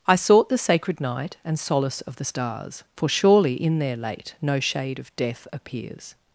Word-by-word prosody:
I 185 - +8
sought 210 +4 +6
the 255 - +2
sacred 185 -5 0
Night 140 +5 -6
And 160 -1 -3
solace 135 -4 -1
of - - -13
the 140 - -9
Stars, 125 -4 -6
For 155 - -1
surely 195 -6 +5
in 160 +5 -1
their 135 -5 -2
late 110 -2 -9
No 140 -2 0
shade 130 0 -3
of - - -15
Death 120 -1 -5
appears. - - -12
140 Hz, 190 wpm, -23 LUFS, 125-170 Hz, -, I